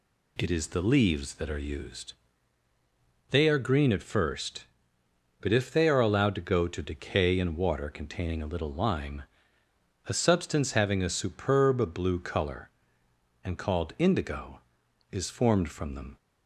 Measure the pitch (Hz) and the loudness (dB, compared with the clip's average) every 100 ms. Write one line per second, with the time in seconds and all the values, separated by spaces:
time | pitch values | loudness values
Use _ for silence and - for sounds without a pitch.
0 | _ _ _ - 85 85 78 90 95 143 | _ _ _ -6 -2 -2 -2 -2 2 4
1 | 101 76 69 - 76 73 71 71 - - | 4 2 -4 -8 -6 -6 -6 -8 -8 -14
2 | - - _ _ _ _ _ _ _ _ | -16 -20 _ _ _ _ _ _ _ _
3 | _ _ _ 131 156 147 120 135 143 95 | _ _ _ 2 4 2 2 4 4 2
4 | - 110 78 - - - - _ _ _ | 0 0 0 -2 -10 -12 -20 _ _ _
5 | _ _ _ _ 95 117 127 160 160 135 | _ _ _ _ 0 0 2 2 4 4
6 | 113 101 104 98 87 90 87 - 80 82 | 4 4 2 0 0 2 2 -4 -10 -12
7 | - 101 90 92 90 80 92 71 73 - | -2 2 4 2 0 0 -2 -2 -6 -10
8 | 73 - 85 82 76 87 76 71 113 80 | -10 -6 -4 -4 -6 -6 -6 -2 -2 -2
9 | 71 71 - _ _ _ _ _ _ _ | -6 -10 -14 _ _ _ _ _ _ _
10 | - 110 - 170 - 151 131 113 101 98 | -6 0 2 2 2 -2 2 2 2 2
11 | 90 - 98 - - 139 135 123 98 82 | 0 -2 -6 -6 0 4 4 2 -2 0
12 | 92 90 - 98 76 67 - _ _ _ | 0 0 -2 -2 -2 -8 -16 _ _ _
13 | _ _ _ _ 95 87 - 87 80 - | _ _ _ _ -8 -4 0 0 -2 0
14 | 175 170 78 69 67 71 _ _ _ _ | 2 2 -2 -8 -10 -18 _ _ _ _
15 | _ 95 87 - 120 104 78 - 78 69 | _ -8 -8 2 4 4 2 -4 -8 -8
16 | 69 69 _ _ | -12 -16 _ _